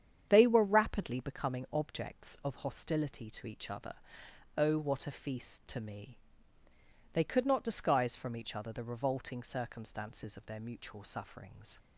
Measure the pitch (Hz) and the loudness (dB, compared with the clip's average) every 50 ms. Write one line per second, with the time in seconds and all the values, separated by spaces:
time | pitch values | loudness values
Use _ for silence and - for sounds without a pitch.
0 | _ - - _ - _ 202 214 240 247 226 226 214 196 202 214 214 - - - | _ -20 -20 _ 2 _ 10 10 10 10 8 6 6 6 4 4 4 4 -2 -4
1 | 175 - 120 127 - 131 - - - 131 127 127 127 - - 101 101 - - - | -2 -2 -6 -4 -4 -6 -6 -4 -2 -2 -2 -2 -6 -2 -2 -2 -2 -2 -6 -8
2 | 107 107 - - - - - - - 143 - - - 135 - - - - 165 156 | -8 -8 -8 -6 -4 -4 -4 -2 -2 -6 -6 -4 -6 -4 -2 -2 -2 0 0 0
3 | 151 143 - - 113 107 - - - 113 104 - - - 101 104 - - - - | 0 -2 -4 -6 -6 -10 -10 -8 -8 -10 -8 -8 -8 -8 -8 -8 -8 -10 -12 -12
4 | - - - - - - - - - - - - 151 156 156 156 147 143 139 131 | -16 -20 -20 -18 -18 -20 -20 -20 -20 -6 0 2 4 4 4 2 0 0 0 0
5 | - 151 - - - 143 131 123 - - - - - - - 127 110 107 104 104 | -2 -6 -6 -8 -6 -6 -2 -2 0 0 0 0 -2 -4 -4 -4 -4 -6 -8 -10
6 | 104 127 120 - - - - - - - - - - - - - - - - - | -12 -14 -16 -20 -20 -20 -20 -20 -20 -20 -20 -20 -20 -20 -20 -20 -20 -20 -20 -20
7 | - - - 165 160 - - 254 254 269 269 262 - 233 - - - 175 143 131 | -20 -4 0 0 0 2 2 2 4 4 0 0 2 2 2 2 4 4 4 4
8 | 127 123 - - - 127 117 117 - - - 107 104 113 110 - 117 117 120 117 | 4 2 -2 -2 -4 -6 -6 -6 -8 -8 -8 -6 -8 -6 -8 -6 -6 -6 -4 0
9 | 135 135 131 131 - - 127 123 120 - - 131 120 - - 117 110 - - 110 | 0 0 0 0 -4 -6 -6 -4 -4 -4 -2 -4 -4 -6 -8 -6 -6 -4 -4 -4
10 | 107 104 - - - 107 - - - - 110 107 110 120 117 - - - - 104 | -8 -4 -4 -6 -4 -4 -6 -8 -8 -10 -10 -8 -8 -10 -10 -10 -12 -12 -12 -8
11 | 101 - - 110 98 - - - 98 95 - 101 104 - - - - - - | -4 -4 -4 -4 -6 -8 -14 -16 -16 -16 -16 -6 -4 -4 -4 -4 -8 -20 -20